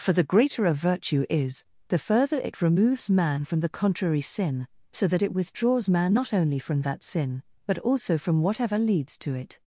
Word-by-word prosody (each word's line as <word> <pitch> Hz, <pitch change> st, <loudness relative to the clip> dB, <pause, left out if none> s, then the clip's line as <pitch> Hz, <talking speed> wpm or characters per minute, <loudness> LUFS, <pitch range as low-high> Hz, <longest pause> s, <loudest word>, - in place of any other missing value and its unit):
For 185 Hz, -, +2 dB
the 175 Hz, -, +3 dB
greater 220 Hz, -, +3 dB
a 170 Hz, -, +3 dB
virtue 155 Hz, -3 st, 0 dB
is, 135 Hz, -4 st, -1 dB, 0.3 s
the 175 Hz, -, +1 dB
further 255 Hz, -, +1 dB
it 260 Hz, -, -6 dB
removes 205 Hz, +10 st, +3 dB
man 165 Hz, -7 st, +1 dB
from 165 Hz, +2 st, -2 dB
the 170 Hz, +1 st, -1 dB
contrary 180 Hz, -4 st, 0 dB
sin, 140 Hz, -, -1 dB, 0.3 s
so -, -, +1 dB
that 180 Hz, +1 st, 0 dB
it 200 Hz, -, +1 dB
withdraws 230 Hz, +6 st, 0 dB
man 180 Hz, +3 st, +3 dB
not 245 Hz, +1 st, +1 dB
only 155 Hz, -7 st, +1 dB
from 145 Hz, +1 st, -2 dB
that 140 Hz, -1 st, -4 dB
sin, 130 Hz, -6 st, -1 dB, 0.2 s
but 195 Hz, -4 st, -1 dB
also 240 Hz, -9 st, +1 dB
from 160 Hz, +1 st, 0 dB
whatever 210 Hz, +3 st, 0 dB
leads 195 Hz, -, 0 dB
to 140 Hz, -, -4 dB
it. 130 Hz, -1 st, -9 dB
180 Hz, 195 wpm, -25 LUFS, 150-210 Hz, 0.3 s, the